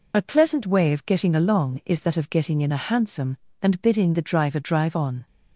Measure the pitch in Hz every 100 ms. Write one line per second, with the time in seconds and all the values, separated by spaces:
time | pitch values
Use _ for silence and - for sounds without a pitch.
0 | _ 208 - 302 320 294 196 196 160 143
1 | - 185 180 156 180 208 135 135 - 170
2 | 175 160 147 165 151 151 143 143 - 240
3 | 220 - 131 131 - _ 196 185 226 220
4 | 175 165 160 165 147 147 - 160 160 160
5 | 139 127 - _ _